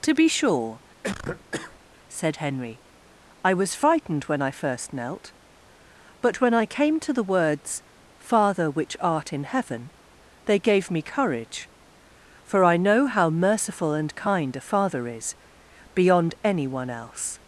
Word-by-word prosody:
"To 310 0 +3
be 320 +1 +7
sure," 115 - +1 1.3
said 160 -2 -3
Henry, 130 -7 -6 0.6
"I 185 0 +5
was 195 -1 -1
frightened 290 - +2
when 150 -2 -1
I 135 - 0
first 135 -3 -5
knelt; 120 -3 -9 0.9
but 245 0 +1
when 245 -2 +5
I 230 -2 +4
came 300 +6 +2
to 300 - -2
the 240 -4 0
words, 165 -7 0 0.3
Father, 200 -8 +2
which 155 +1 -4
art 160 -4 -1
in 145 -1 -5
Heaven, 140 - -5 0.5
they 205 -2 +4
gave 195 -5 +3
me 160 -3 -1
courage; 145 - -3 0.7
for 190 -2 +3
I 170 -1 +7
know 210 +9 +5
how 180 -10 +3
merciful 185 -1 +1
and 150 -1 -2
kind 165 -11 -1
a - - -8
father 180 -9 -1
is, 115 -2 -7 0.6
beyond 180 -3 +5
any 185 -10 +1
one 130 -1 -6
else." 115 -1 -6
175 Hz, 145 wpm, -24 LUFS, 140-210 Hz, 1.3 s, be